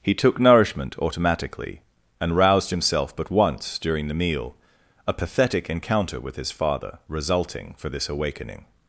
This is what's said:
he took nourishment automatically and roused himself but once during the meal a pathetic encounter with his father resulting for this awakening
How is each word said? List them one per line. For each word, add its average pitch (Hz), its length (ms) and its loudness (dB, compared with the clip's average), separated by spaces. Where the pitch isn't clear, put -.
he 98 120 2
took 120 260 2
nourishment 117 600 6
automatically - 800 -2
and 82 160 0
roused 95 340 4
himself 78 460 -2
but 80 160 -6
once 90 460 0
during 78 300 -2
the 76 60 -4
meal 78 420 -2
a - 60 -2
pathetic 104 560 0
encounter 85 500 -2
with 65 160 -10
his - 160 -8
father 69 560 -4
resulting 78 680 -4
for 76 140 -10
this 69 180 -6
awakening 73 580 -6